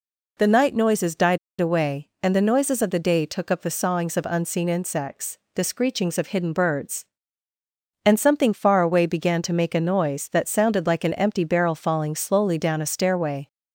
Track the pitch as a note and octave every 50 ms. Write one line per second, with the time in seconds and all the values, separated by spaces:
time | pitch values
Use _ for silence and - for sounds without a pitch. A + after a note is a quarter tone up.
0 | _ _ _ _ _ _ _ - G#3 G#3+ G#3+ A#3+ C#4+ C#4+ - A3+ A3 A3 G#3+ -
1 | F#3 E3+ D#3+ - F3+ F3 F3+ F3 _ _ _ - F3 E3 F3 E3 D#3 C#3+ C#3 C#3+
2 | D3 _ _ _ - F#3 F#3+ G3 G3+ G#3+ A#3 C4+ C#4 - C4+ A3+ A3+ F3+ F3+ F3
3 | E3 F3+ E3+ E3 D3+ D3 - - E3+ - F#3 - - F3 - - - F3+ F3+ F3
4 | E3+ E3+ - F3+ D3+ - E3+ E3+ E3+ - - F#3 E3+ F3 E3+ F3 F3+ - - D#3
5 | C#3 C#3 - _ - - - _ _ _ _ - F3+ - - - B3 C4 B3+ -
6 | F#3 F3 - - D#3+ - - F#3+ F3 E3 D#3 F#3 F3+ E3+ D3 C#3 - - - -
7 | - _ _ _ _ _ _ _ _ _ _ _ _ _ _ _ _ _ _ _
8 | _ G#3 G#3+ - - C#4+ D4 D4 C#4+ A3+ G3+ - - G3+ G3 F#3+ F3 E3+ F3 F3
9 | E3+ E3 F3 E3 - F3 E3+ E3+ E3+ - E3+ E3+ E3+ E3 - E3+ E3 F3 F#3+ G3
10 | E3 D3 C#3 C#3+ - - - E3+ - - - G#3+ G#3+ A#3 G#3 G3 D#3+ E3+ E3+ E3
11 | - E3 - - G3 G#3 - - E3+ D#3 F3 F3 F3 E3+ D#3+ - - E3+ D#3+ D#3
12 | D#3 D3+ D#3 - - - F#3+ G3+ G#3+ G3 E3+ D#3 D#3 E3 D#3 D#3 D#3 - - -
13 | F#3+ F#3 F#3 F3+ E3+ D3 C#3+ C#3 C#3 _ _ _ _ _